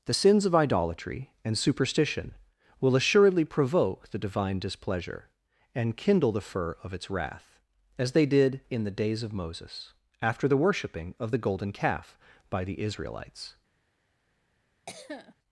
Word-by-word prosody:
The 120 Hz, -, +1 dB
sins 200 Hz, -, +6 dB
of 175 Hz, -3 st, +3 dB
idolatry 130 Hz, -, 0 dB
and 110 Hz, -1 st, -2 dB
superstition 140 Hz, +3 st, 0 dB, 0.4 s
will 130 Hz, -1 st, +4 dB
assuredly 185 Hz, +4 st, +6 dB
provoke 135 Hz, -, 0 dB
the -, -, -7 dB
Divine 100 Hz, -2 st, -2 dB
displeasure, 95 Hz, -1 st, -6 dB, 0.5 s
and 115 Hz, -1 st, -2 dB
kindle 200 Hz, -, +3 dB
the 110 Hz, -, -2 dB
fur 90 Hz, -3 st, -6 dB
of 95 Hz, -, -12 dB
its 90 Hz, -, -9 dB
wrath, -, -, -7 dB, 0.4 s
as 125 Hz, 0 st, -2 dB
they 160 Hz, -2 st, +6 dB
did 135 Hz, -1 st, +3 dB
in 115 Hz, -4 st, -3 dB
the 100 Hz, -1 st, -7 dB
days 110 Hz, +1 st, -2 dB
of 110 Hz, -1 st, -8 dB
Moses, 85 Hz, -4 st, -10 dB, 0.3 s
after 115 Hz, +5 st, +1 dB
the 140 Hz, -1 st, +4 dB
worshipping 95 Hz, -, -1 dB
of 115 Hz, +1 st, -6 dB
the 135 Hz, -, +1 dB
Golden 100 Hz, -1 st, -3 dB
Calf -, -, -3 dB, 0.3 s
by 90 Hz, -, -3 dB
the 95 Hz, +1 st, -7 dB
Israelites. 105 Hz, -1 st, -8 dB
115 Hz, 145 wpm, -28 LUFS, 100-140 Hz, 0.5 s, sins